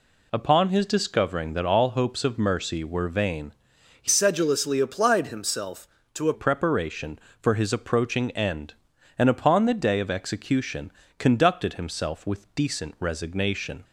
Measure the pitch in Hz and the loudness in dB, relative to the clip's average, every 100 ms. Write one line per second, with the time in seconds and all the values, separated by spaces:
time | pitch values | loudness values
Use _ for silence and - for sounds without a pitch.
0 | _ _ _ 117 - 156 190 196 202 202 | _ _ _ -4 4 4 4 0 0 -2
1 | - 117 92 85 80 80 87 104 127 120 | 0 0 0 -2 -4 -2 2 2 2 0
2 | 127 - 135 113 101 90 - 82 78 87 | -2 -2 -4 0 0 0 -4 -6 -4 -4
3 | 87 92 101 80 73 _ _ _ _ _ | -2 0 -2 -2 -10 _ _ _ _ _
4 | - - 202 160 156 135 147 135 135 - | -2 2 2 2 2 2 0 0 0 2
5 | 233 220 127 113 101 117 98 90 - _ | 2 2 0 -6 -6 -6 -8 -12 -20 _
6 | _ - 156 147 139 139 170 123 78 - | _ -2 -2 0 0 0 0 0 -2 -6
7 | 78 76 - _ 120 107 104 120 - 117 | -10 -12 -18 _ 0 2 0 -2 0 0
8 | 123 127 123 - 104 78 73 _ _ _ | 2 -2 -2 -2 -2 -2 -10 _ _ _
9 | _ - 127 123 147 180 226 233 113 101 | _ 2 2 4 4 4 2 0 0 0
10 | 101 92 - 104 - 131 - 71 82 _ | 0 -4 -6 -10 -2 -2 -2 -10 -12 _
11 | _ _ 135 117 170 180 95 - 85 - | _ _ 2 6 4 4 -6 -4 -8 -4
12 | 80 80 - 101 _ - 147 - 76 - | -6 -4 -6 -8 _ -4 -4 -4 -10 -6
13 | 85 80 82 95 101 98 - 76 - | -4 -4 -6 -2 -2 -2 -8 -12 -14